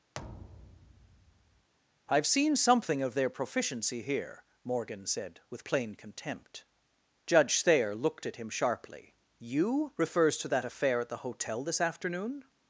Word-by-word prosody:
"I've - - +4
seen 290 +1 +4
something 240 - +4
of 130 -2 -2
their 135 -2 +1
proficiency 125 - -2
here," 140 +4 -5 0.2
Morgan 110 -5 -5
said, - - -3
with - - -13
plain 120 -8 -2
contempt. 105 +1 -11 0.6
Judge - - +6
Thayer 105 0 +4
looked 140 +9 -3
at - - -7
him 115 -2 -9
sharply. - - -4 0.2
"You 230 - -1
refers 165 -1 +3
to - - -5
that 125 -1 0
affair 125 0 0
at 120 - -6
the 120 - -7
hotel 120 -1 -5
this 170 +3 -1
afternoon?" 180 - -3
140 Hz, 130 wpm, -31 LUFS, 120-180 Hz, 0.6 s, Judge